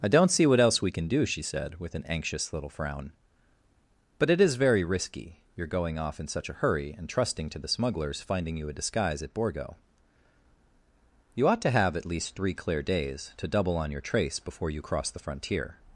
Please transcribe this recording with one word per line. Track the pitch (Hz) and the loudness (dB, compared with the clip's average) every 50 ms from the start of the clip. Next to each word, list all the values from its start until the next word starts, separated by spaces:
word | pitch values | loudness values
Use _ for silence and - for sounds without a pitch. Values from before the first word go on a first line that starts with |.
| - | 4
"I | |
don't | 101 123 156 185 180 | 6 8 8 8 6
see | - - 170 | 6 6 6
what | 147 131 120 | 8 8 8
else | 120 117 107 - | 8 6 6 4
we | - 92 | 0 0
can | - 90 82 | 0 -2 -2
do," | 80 123 147 131 | 0 2 2 2
she | - - - | 0 -2 -6
said, | 78 - - 71 73 71 82 82 | -6 -6 -4 -4 -4 -6 -8 -8
with | 85 82 - | -10 -6 -6
an | 85 - | -8 -4
anxious | 73 82 82 - - - - - - | -4 -4 -4 -2 -4 -4 -4 -6 -4
little | - 78 71 73 | -6 -6 -8 -8
frown; | - - 76 73 71 71 69 71 - _ _ _ _ _ _ _ _ _ _ _ _ _ _ _ _ _ _ _ _ | -6 -6 -6 -4 -4 -6 -10 -12 -14 _ _ _ _ _ _ _ _ _ _ _ _ _ _ _ _ _ _ _ _
"but | _ 156 147 | _ 2 4
it | 175 170 | 6 6
is | 202 170 131 | 6 4 6
very | 120 135 131 117 101 87 | 4 4 6 6 4 4
risky, | 82 92 90 - - - - 55 85 85 _ _ _ _ | 2 0 -2 -2 -6 -8 -12 -12 -12 -18 _ _ _ _
your | - 85 | -8 -6
going | 76 - 90 85 82 80 78 | -2 -2 -2 -2 -2 -2 -2
off | 80 76 76 - | -4 -4 -4 -6
in | 80 | -10
such | - - 80 - - | -6 -6 -6 -6 -8
a | 71 | -6
hurry | - - 131 90 73 71 73 73 | -2 0 2 2 0 -2 -6 -10
and | - 85 | -10 -12
trusting | - - - 123 - - - 78 76 | -4 0 0 0 0 -2 -4 -6 -6
to | - 71 | -8 -8
the | 69 | -4
smugglers | - - - 117 127 98 82 76 71 69 - | -4 -2 0 0 -2 0 -2 -4 -4 -4 -8
finding | - - 98 92 85 82 80 | -4 -4 -2 -2 -2 -4 -4
you | 80 76 | -4 -6
a | 76 71 | -6 -6
disguise | - - - - 110 104 87 76 71 | -6 -6 -4 -2 0 0 0 -2 -4
at | 78 - _ | -6 -8 _
Borgo. | 107 113 107 73 73 64 - - - _ _ _ _ _ _ _ _ _ _ _ _ _ _ _ _ _ _ _ _ _ _ _ _ _ _ _ _ _ _ _ | -2 -2 -2 -2 -4 -8 -8 -12 -18 _ _ _ _ _ _ _ _ _ _ _ _ _ _ _ _ _ _ _ _ _ _ _ _ _ _ _ _ _ _ _
You | 117 127 | 2 4
ought | 170 226 233 | 4 4 4
to | - 143 | 2 2
have | 123 120 98 90 78 | 4 4 4 4 2
at | 82 - | -2 -4
least | 82 85 82 - - - | -4 -4 -4 -4 -6 -6
three | - 95 95 87 | -2 -2 -2 -2
clear | - - - 82 76 | -2 -2 -2 -2 -2
days | 69 - 95 85 71 69 67 - - - - | 0 0 0 0 0 -2 -6 -8 -12 -16 -10
to | - - | -10 -6
double | 82 - 104 95 92 85 | -2 0 0 2 2 0
on | 82 78 73 | 0 -2 -2
your | 71 71 | -4 -6
trace | - - - 113 85 69 - - | -6 -2 0 0 0 0 -4 -8
before | _ - - - 92 80 | _ -10 -8 -4 -4 -4
you | 76 76 | -4 -6
cross | - - - 76 73 - | -4 -4 -4 -2 -2 -4
the | - - - | -8 -8 -8
frontier." | 78 71 71 - - 104 82 60 - - _ - - - | -8 -8 -8 -6 -4 -2 -4 -4 -6 -10 _ -20 -20 -20